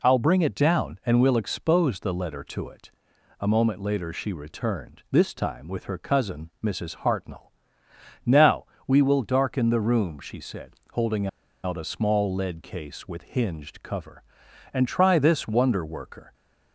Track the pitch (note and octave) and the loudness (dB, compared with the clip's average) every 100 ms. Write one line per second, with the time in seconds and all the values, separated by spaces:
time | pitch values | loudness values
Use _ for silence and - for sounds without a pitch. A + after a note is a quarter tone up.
0 | B2+ C3 B2+ F#3 D#3 G2+ D3 E3+ D2 F2+ | 4 4 4 4 2 2 2 2 -2 -4
1 | - A#2+ C3 A#2+ - - - F3 D#3+ G2 | 2 4 6 2 -2 -4 0 2 2 -2
2 | G2+ F2+ F2 C#2+ - - C2+ C2+ - _ | -4 -2 -4 -6 -8 -8 -8 -12 -20 _
3 | _ _ _ _ G#2 A2 A2+ F#2 G2+ G#2 | _ _ _ _ 0 2 2 0 -4 -2
4 | E2+ - G#2+ E2+ D2+ - A#2 F2+ B1 - | -4 -6 -6 -6 -8 -6 -4 -4 -8 -20
5 | _ B2+ - - F2 - E2 G2 - F#2 | _ 2 2 -2 -6 -6 -8 -8 -6 -10
6 | - C#3 G#2+ D2+ D#2 _ A2 F#2+ E2 - | -2 -2 -2 -8 -12 _ -4 -4 -8 -4
7 | B2 G#2+ - G#2 _ _ _ _ _ - | -2 -2 -6 -18 _ _ _ _ _ -20
8 | - - A#2 C3+ D3+ D2+ - _ - C3+ | -20 -8 4 6 6 4 -10 _ 0 2
9 | C#3 C#3 G#2+ B2+ C3+ - A#2 A#2 G#2+ A#2+ | 4 2 2 0 0 0 2 2 2 2
10 | F#2+ D2+ - E2+ - G2 C2+ _ _ - | 0 -6 -12 -14 -12 -14 -14 _ _ -2
11 | A#2 G#2 G2 _ _ _ F#2 E2+ D#2+ - | 0 0 -2 _ _ _ -6 -6 -8 -2
12 | G#2 G#2+ G#2 F#2 F#2+ E2 - F#2 D#2 - | 0 2 0 -2 -4 -6 -10 -10 -10 -14
13 | - E2+ - B2+ A2 D#2+ D2 - - F#2+ | -10 -10 -6 -4 -2 -4 -12 -16 -8 -8
14 | - - _ _ - - - C3 B2+ - | -8 -20 _ _ -20 -20 -8 -2 0 4
15 | F#3+ F3 C#3 E3 - A2 C3 G2 D#2+ D#2+ | 4 6 4 2 0 2 2 0 -2 -8
16 | B1+ - - _ _ _ _ | -10 -16 -20 _ _ _ _